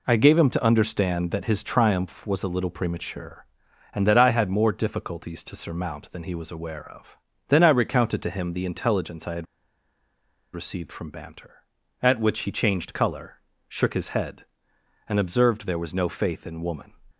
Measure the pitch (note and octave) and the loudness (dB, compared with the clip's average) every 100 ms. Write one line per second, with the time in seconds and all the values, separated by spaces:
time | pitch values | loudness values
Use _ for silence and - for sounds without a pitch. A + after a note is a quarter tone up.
0 | - A#2 C#3 D#3+ C#3+ - A#2 A2+ G#2 - | 2 6 6 8 4 4 4 4 2 0
1 | F#2 F2 F2 G2+ G#2 G#2+ - - A2+ F#2 | 0 0 -2 -4 0 -2 0 2 4 2
2 | F2+ - - G2 G2 F2+ F2+ - F2 E2+ | -2 -8 -4 -2 -2 -2 -4 -4 -4 -4
3 | - - D#2+ - - _ _ _ _ G#2 | -8 -12 -14 -16 -20 _ _ _ _ 0
4 | G2 G#2+ B2+ A#2+ G2 G2 A2 G2 G#2+ G2 | 4 6 6 4 0 2 2 2 -2 -2
5 | - E2+ - E2 - - - E2+ F2+ D2 | -8 -10 -8 -10 -10 -8 -6 -4 -4 -6
6 | - F2 E2+ E2+ D#2+ E2+ E2 D#2 - - | -10 -10 -6 -6 -6 -8 -8 -8 -12 -20
7 | - - _ _ _ D3+ E3+ B2+ A2+ B2+ | -20 -20 _ _ _ 6 6 6 2 2
8 | A#2 G2+ - F#2+ F2 F2 F#2 E2+ B2+ G2+ | 2 0 -4 -4 -4 -2 -4 -2 0 0
9 | E2 E2 - E2+ E2+ _ _ _ _ _ | -2 -8 -6 -8 -10 _ _ _ _ _
10 | _ _ _ _ _ F2 - F#2 D#2+ - | _ _ _ _ _ -10 -8 -8 -8 -10
11 | D#2+ D#2+ D#2+ - - - _ _ _ _ | -10 -10 -14 -16 -20 -20 _ _ _ _
12 | B2+ B2 A2 - - - A2 F#2+ - - | 2 4 0 0 -6 0 0 0 -4 -2
13 | G#2+ D2 D2 - _ _ _ - C3 F#2 | -2 -2 -14 -20 _ _ _ -2 0 0
14 | - A2+ D#2 - _ _ _ _ _ _ | -4 -4 -4 -10 _ _ _ _ _ _
15 | - G#2 F#2 A#2+ B2 A2 - E2+ E2+ F#2 | -2 -2 0 4 2 2 -4 -4 -2 -2
16 | F2 - F2+ D#2+ - E2 E2+ E2+ - - | -2 0 -2 -2 -8 -6 -4 -6 -10 -20
17 | - | -20